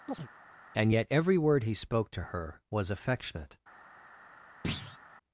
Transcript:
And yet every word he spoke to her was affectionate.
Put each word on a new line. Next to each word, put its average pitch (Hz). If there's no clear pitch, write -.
And 110
yet 113
every 165
word 147
he 110
spoke 113
to 90
her 80
was 104
affectionate. -